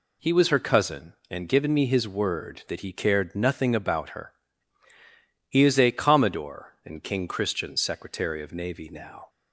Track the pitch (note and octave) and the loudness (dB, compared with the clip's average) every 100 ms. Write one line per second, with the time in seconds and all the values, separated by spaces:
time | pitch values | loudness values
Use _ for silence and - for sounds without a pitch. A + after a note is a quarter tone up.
0 | _ _ D#3+ E3+ F3 C#3 - A#2 G2 D2 | _ _ 0 4 4 2 4 4 4 -8
1 | E2 _ _ F2+ F2 C3+ D3 D3+ C3 B2+ | -14 _ _ -8 2 2 4 0 2 2
2 | A2 G2 G2+ E2+ - C#2+ - E2+ F#2+ - | 0 -2 -2 -2 -6 -16 -10 -8 -8 -2
3 | A2 G2+ F2+ G2+ B2 - B2+ A2+ F#2+ D#2+ | 2 2 0 0 -2 0 0 0 0 -2
4 | D2+ - E2 _ _ _ _ _ _ _ | -4 -14 -16 _ _ _ _ _ _ _
5 | - _ _ _ _ C3+ C#3+ C3 B2 - | -20 _ _ _ _ 4 6 6 4 4
6 | - D3+ A2 E2 D2 C#2 - _ - D#2 | 4 4 4 0 -8 -12 -18 _ -14 -14
7 | - G2 F2+ - G2+ - D#2 - - E2 | -6 -4 -4 -4 -4 -4 -6 -6 -4 -6
8 | - - F2 D#2 D2+ F2 F2 E2+ D#2 - | -10 -6 -6 -6 -8 -8 -8 -8 -12 -14
9 | - - - _ _ | -16 -18 -20 _ _